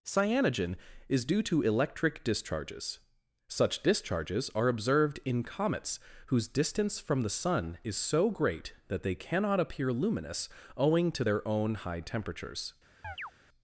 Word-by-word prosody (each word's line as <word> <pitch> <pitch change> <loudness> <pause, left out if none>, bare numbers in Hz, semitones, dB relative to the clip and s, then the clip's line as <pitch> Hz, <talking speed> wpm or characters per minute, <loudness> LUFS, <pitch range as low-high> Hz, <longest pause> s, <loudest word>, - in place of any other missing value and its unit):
Cyanogen 195 - +2 0.3
is 130 -2 +1
due 190 - +2
to 170 -8 +2
electric 145 +8 +1
discharges, 105 - -3 0.5
such - - +1
discharges - - +1
are 110 +3 +2
observed 135 +5 +3
in 120 -2 0
comets - - -2 0.3
whose 115 -3 +2
distance 200 - 0
from 145 -5 0
the 110 - -1
Sun 95 - -1
is 105 -3 -4
so 155 - +4
great 150 - -1
that - - -4
they 95 -2 -1
cannot 195 - +1
appear 145 -5 0
luminous 120 - -1 0.3
owing 165 +5 +4
to 140 -5 -2
their 105 -1 +1
own 110 0 +1
high 85 -3 -6
temperatures. 80 - -6
130 Hz, 135 wpm, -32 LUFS, 110-165 Hz, 0.5 s, so